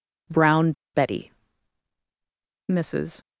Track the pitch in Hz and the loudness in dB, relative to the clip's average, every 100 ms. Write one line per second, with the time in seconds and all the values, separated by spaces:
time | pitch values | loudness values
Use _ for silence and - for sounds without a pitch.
0 | _ _ _ 165 156 156 160 151 _ - | _ _ _ 2 4 4 2 -2 _ -2
1 | 135 101 - _ _ _ _ _ _ _ | -2 -4 -10 _ _ _ _ _ _ _
2 | _ _ _ _ _ _ - 180 160 147 | _ _ _ _ _ _ -4 -4 -2 -6
3 | 156 - _ _ | -6 -12 _ _